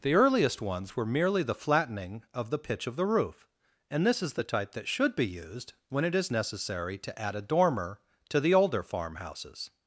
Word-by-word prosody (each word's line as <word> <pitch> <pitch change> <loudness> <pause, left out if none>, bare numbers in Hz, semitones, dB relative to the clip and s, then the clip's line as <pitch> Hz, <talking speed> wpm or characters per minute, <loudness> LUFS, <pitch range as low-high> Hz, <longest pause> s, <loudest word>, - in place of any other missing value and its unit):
The 140 +3 +2
earliest 260 - +6
ones 95 0 -5
were 120 - -1
merely 175 - +2
the - - -1
flattening 115 - 0
of 120 -3 -5
the 150 - 0
pitch 150 - -5
of 125 - -5
the 180 - +1
roof, 220 +2 0 0.4
and 150 +6 +1
this 245 +1 +3
is - - -3
the - - -2
type - - -3
that - - -9
should 280 0 +2
be 130 -5 +2
used 95 +7 -11 0.2
when 140 +2 0
it 175 +2 +1
is 190 -7 +1
necessary 100 -5 -3
to 100 - -10
add 105 -1 -4
a 105 - -5
dormer 105 - +2 0.3
to 145 - +2
the 165 +5 +4
older 190 0 +5
farmhouses. 80 -2 -8
125 Hz, 205 wpm, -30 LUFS, -, 0.4 s, earliest